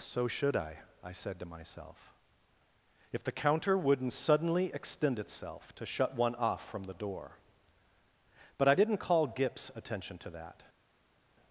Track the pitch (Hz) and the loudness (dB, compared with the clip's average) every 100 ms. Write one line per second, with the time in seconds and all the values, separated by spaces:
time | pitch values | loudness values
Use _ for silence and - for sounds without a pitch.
0 | - 131 123 - 143 120 78 78 - _ | -4 -2 0 0 2 2 -2 -10 -16 _
1 | 90 90 107 90 87 82 82 - 78 - | -10 -6 -6 -6 -10 -10 -12 -12 -14 -18
2 | - _ _ _ _ _ _ _ _ _ | -20 _ _ _ _ _ _ _ _ _
3 | _ 120 - - 147 160 202 190 143 135 | _ -4 -4 0 2 2 2 2 4 4
4 | 127 - - 151 165 175 185 - - - | 2 -2 4 4 4 0 0 -4 -6 0
5 | 147 110 101 - 87 82 - - 113 - | 0 0 -4 -6 -8 -10 -16 -12 -8 0
6 | 131 127 120 120 113 92 - 104 95 90 | 0 2 0 4 0 0 -4 -8 -8 -6
7 | 104 92 71 - _ _ _ _ _ _ | -6 -6 -10 -16 _ _ _ _ _ _
8 | _ _ _ - - - 135 147 208 214 | _ _ _ -20 -20 4 6 6 4 2
9 | - 170 147 110 131 - - 113 - 101 | 4 4 4 0 -2 -2 -10 -10 -6 -6
10 | - 90 95 82 85 - - _ _ _ | -6 -10 -10 -10 -12 -16 -20 _ _ _
11 | _ _ _ _ _ | _ _ _ _ _